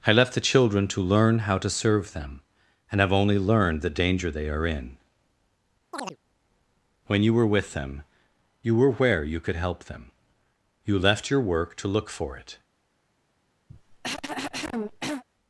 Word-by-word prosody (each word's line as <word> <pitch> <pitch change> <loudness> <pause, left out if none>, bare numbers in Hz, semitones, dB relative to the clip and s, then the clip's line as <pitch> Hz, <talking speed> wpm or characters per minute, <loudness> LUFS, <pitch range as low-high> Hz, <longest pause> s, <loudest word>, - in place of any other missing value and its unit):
I 110 - +8
left 125 +2 +5
the - - -1
children 105 -7 +4
to 100 - -3
learn 110 +4 +4
how 105 -3 0
to 105 - -3
serve 105 +2 0
them, 70 -2 -12 0.5
and 100 - -1
have 100 -1 +4
only 100 +1 +3
learned 95 -6 +2
the 90 - -1
danger 90 +1 0
they 75 0 -6
are 75 +2 -3
in." 70 -6 -6 2.1
"When 100 0 +2
you 115 +1 +4
were 115 -1 +4
with 105 -2 0
them, 70 0 -9 0.6
you 115 -1 +1
were 135 +3 +6
where 115 - +2
you 80 +2 -6
could 85 +1 -5
help 90 +1 -5
them: - - -17 0.7
you 100 - 0
left 100 +3 +2
your 140 0 +2
work 85 -6 -2
to 100 - -4
look 105 +1 -2
for - - -8
it! - - -17
100 Hz, 150 wpm, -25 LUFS, 85-110 Hz, 2.1 s, I